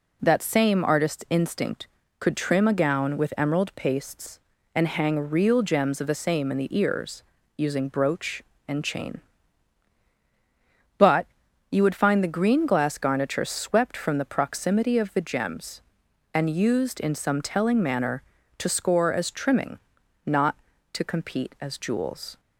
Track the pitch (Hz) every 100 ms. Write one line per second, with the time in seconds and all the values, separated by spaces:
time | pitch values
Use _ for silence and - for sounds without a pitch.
0 | _ _ - 160 - 220 220 190 - 151
1 | 151 - - 170 170 - - - - _
2 | _ _ - - - 175 214 196 151 139
3 | 139 143 151 - 147 170 196 - 139 135
4 | - - - - _ _ _ - 165 -
5 | 156 151 147 156 208 247 208 151 139 139
6 | 143 151 - 165 135 135 135 202 170 -
7 | - - _ _ _ - 147 143 135 139
8 | 139 160 - - _ _ - 143 - -
9 | - - _ _ _ _ _ _ _ _
10 | _ _ _ _ _ _ _ _ _ _
11 | 196 147 - _ _ _ _ 196 196 185
12 | 202 202 180 165 196 277 320 175 147 -
13 | 135 135 139 - - - - 214 247 -
14 | - 143 139 - 143 - 180 202 233 240
15 | 202 185 165 127 95 80 - - _ _
16 | _ _ _ 160 160 160 214 247 262 -
17 | 151 147 - 143 - 196 220 240 156 123
18 | 123 127 _ _ _ _ 180 - - 175
19 | 170 - 170 - - 247 - - _ _
20 | _ _ - 147 147 - _ _ _ -
21 | 170 170 - 135 127 - 143 - - 107
22 | 78 - - - _